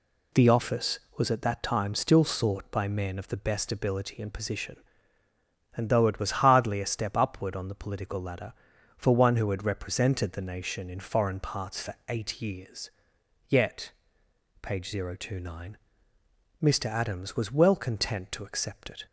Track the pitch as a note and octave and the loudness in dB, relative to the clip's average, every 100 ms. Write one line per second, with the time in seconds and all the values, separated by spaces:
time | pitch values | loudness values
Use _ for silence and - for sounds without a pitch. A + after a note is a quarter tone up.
0 | _ _ _ - A#2+ A#2+ - A2+ - - | _ _ _ 6 8 6 2 -6 -4 -8
1 | _ - A#2+ A2+ A#2 - - A#2 G2+ G#2 | _ -4 -2 0 -2 -4 -2 0 0 -4
2 | - D#3+ D3+ - A2+ G2 - A2+ G2+ G#2 | 6 6 6 0 0 0 -4 -2 -2 -2
3 | G2 F#2+ - G#2 A2 G#2 - G#2 G2+ G2 | -2 -4 -6 -4 -2 -4 -4 -4 -2 -2
4 | G2+ - G#2+ G#2 G#2+ G#2+ - - _ _ | -6 -8 -8 -8 -6 -6 -6 -14 _ _
5 | _ _ _ _ _ _ _ - A2 A#2 | _ _ _ _ _ _ _ -6 2 4
6 | A2+ - G2+ - C3+ B2+ A2+ G2+ G2 - | 4 2 -4 4 6 6 4 -4 -4 -4
7 | G#2 A2 B2 - F#2+ F#2+ F#2 G2+ G#2 G2 | -2 0 0 0 -6 -6 -8 -8 -8 -6
8 | F#2+ G2 F#2 F2 F#2+ - _ _ _ _ | -6 -6 -6 -10 -12 -16 _ _ _ _
9 | C3 A#2+ B2 A#2 G#2+ F#2+ G#2 G2 - - | 2 6 6 6 0 0 -2 -4 -4 2
10 | B2+ C3+ G2 - F#2 F2+ F2+ - F2+ F#2 | 2 2 -2 -4 -6 -6 -6 -8 -8 -10
11 | - A2+ G2+ F#2+ - G2+ F#2+ - - - | -2 0 0 -2 -6 -8 -8 -8 -10 -10
12 | - A#2 G#2 - A2 F#2 F2 - - _ | -8 -6 -6 -6 -6 -6 -12 -16 -16 _
13 | _ _ _ _ _ C3+ G#2+ - - _ | _ _ _ _ _ 2 2 -4 -18 _
14 | _ _ _ _ _ _ - G2 F2+ G#2 | _ _ _ _ _ _ -6 -6 -4 -6
15 | F2+ F2+ - F#2+ F2 E2 F2 G#2+ _ _ | -6 -8 -8 -8 -8 -10 -14 -16 _ _
16 | _ _ _ _ _ _ D3+ C#3 A2+ A2 | _ _ _ _ _ _ 2 2 -2 -2
17 | A2 F2+ F#2+ - G#2 C#3 F3 F#3+ B2+ G#2+ | -2 -4 -6 -4 -2 6 6 6 0 -4
18 | - G#2 F#2 - G2 - - - - - | -2 -4 -6 -12 -8 -6 -6 -8 -18 -16
19 | - | -18